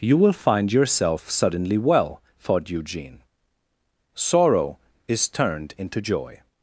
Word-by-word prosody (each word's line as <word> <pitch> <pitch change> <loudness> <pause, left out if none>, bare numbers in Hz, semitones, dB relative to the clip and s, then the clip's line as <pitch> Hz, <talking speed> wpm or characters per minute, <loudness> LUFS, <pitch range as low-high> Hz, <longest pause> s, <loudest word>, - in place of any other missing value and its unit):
"You 135 +7 +4
will 205 +3 +6
find 105 - 0
yourself 130 - +2
suddenly 90 +4 0
well," 105 - +1 0.2
thought - - -2
Eugene. 80 -4 -9 0.9
"Sorrow 175 0 +2 0.3
is 115 -1 +1
turned 75 -1 -3
into 95 -2 -7
joy." 65 - -5
100 Hz, 120 wpm, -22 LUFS, 80-130 Hz, 0.9 s, will